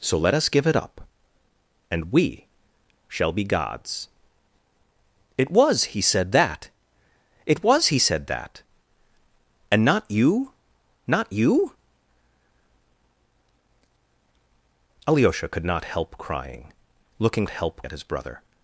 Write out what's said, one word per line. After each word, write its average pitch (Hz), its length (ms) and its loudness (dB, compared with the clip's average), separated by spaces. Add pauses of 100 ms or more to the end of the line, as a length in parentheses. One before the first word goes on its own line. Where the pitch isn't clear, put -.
So - 160 -2
let 87 180 2
us 156 140 0
give 143 180 2
it 156 100 2
up, - 260 -6 (880)
and 85 220 -4
we 135 340 0 (640)
shall 82 240 -2
be 98 120 -2
gods.' 76 640 -4 (1300)
It 131 120 0
was 226 340 4
he - 180 -4
said 92 300 0
that, 123 380 0 (760)
it 156 160 0
was 269 260 2
he 143 100 2
said 78 280 0
that!" - 360 -8 (1080)
"And 107 140 4
not 180 260 2
you, 160 420 2 (540)
not 185 260 -2
you?" 202 440 0 (3250)
Alyosha 120 420 4
could - 160 -6
not 85 200 -2
help - 340 -6
crying, 65 540 -10 (460)
looking 110 320 0
help - 340 -6
at - 80 -12
his 73 120 -12
brother. 65 380 -10 (220)